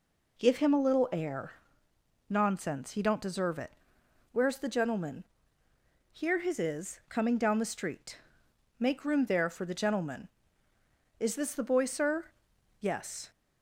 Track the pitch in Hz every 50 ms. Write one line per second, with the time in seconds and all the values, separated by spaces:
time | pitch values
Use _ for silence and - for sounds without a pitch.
0 | _ _ _ _ _ _ _ _ - 233 247 - 294 294 285 285 269 262 262 262
1 | 247 - - 165 160 151 139 135 - - - - _ _ _ _ _ _ _ _
2 | _ _ _ _ _ _ 196 202 208 202 190 175 - 180 147 135 127 - - 214
3 | 190 214 - - - 190 170 190 185 175 160 151 120 - - _ _ _ _ _
4 | _ _ _ _ _ _ - 226 254 269 254 - - 254 - 247 226 233 226 196
5 | 170 147 - - - _ _ _ _ _ _ _ _ _ _ _ _ _ _ _
6 | _ _ _ - 302 320 370 349 349 359 320 - 170 160 147 151 190 - - -
7 | _ _ - 233 220 233 240 226 233 214 214 220 226 220 - - - 170 117 -
8 | _ - - - - _ _ _ _ _ _ _ _ _ _ _ 233 254 285 -
9 | - 294 302 285 262 - 190 175 165 170 - - 190 175 180 - 214 208 214 196
10 | 170 143 131 - - - _ _ _ _ _ _ _ _ _ _ _ _ _ _
11 | _ _ _ _ 214 226 - 285 294 277 - - 233 - 254 254 269 254 - -
12 | 294 294 302 330 339 - _ _ _ _ _ _ _ _ _ _ 208 196 160 -
13 | - - - - - - _ _ _ _ _ _